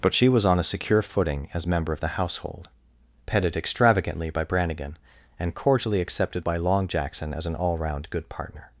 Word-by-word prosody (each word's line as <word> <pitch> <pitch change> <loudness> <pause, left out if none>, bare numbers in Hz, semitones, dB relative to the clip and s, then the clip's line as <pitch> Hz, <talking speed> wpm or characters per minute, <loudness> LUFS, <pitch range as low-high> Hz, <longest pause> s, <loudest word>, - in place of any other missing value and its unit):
But - - +3
she 125 - +7
was 120 -5 +5
on 90 -2 +5
a 85 - +1
secure 105 +5 +2
footing 80 -8 -2
as 85 0 -4
member 85 -2 0
of 75 - -7
the - - -4
household, - - -5 0.6
petted - - +1
extravagantly 80 -1 +2
by 80 0 -2
Brannigan 80 -4 -3 0.4
and 85 0 -4
cordially 115 -8 +2
accepted 90 - -1
by 85 0 -1
Long 95 +3 +1
Jackson 75 -3 -3
as 80 +3 -4
an 85 -1 -3
all 85 0 -1
round 80 -1 -5
good - - -6
partner. - - -12
85 Hz, 190 wpm, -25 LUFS, 80-95 Hz, 0.6 s, she